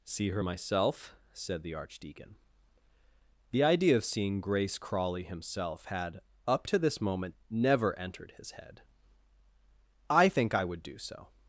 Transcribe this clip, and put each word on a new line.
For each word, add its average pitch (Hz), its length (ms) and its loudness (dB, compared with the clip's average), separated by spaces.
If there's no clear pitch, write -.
"See - 260 -2
her 101 120 -2
myself?" 95 720 -2
said 85 280 -6
the 82 120 -8
archdeacon. 76 600 -14
The 131 120 2
idea 170 320 6
of 107 80 2
seeing 98 360 0
Grace 98 380 0
Crawley 92 460 -2
himself 82 640 -6
had, 87 340 -6
up 127 220 0
to 202 120 0
this 160 240 0
moment, 95 340 -2
never 117 480 2
entered - 380 -10
his - 160 -14
head. - 300 -18
"I 175 200 8
think 123 260 4
I 95 120 2
would 87 180 -6
do 67 140 -12
so." - 320 -14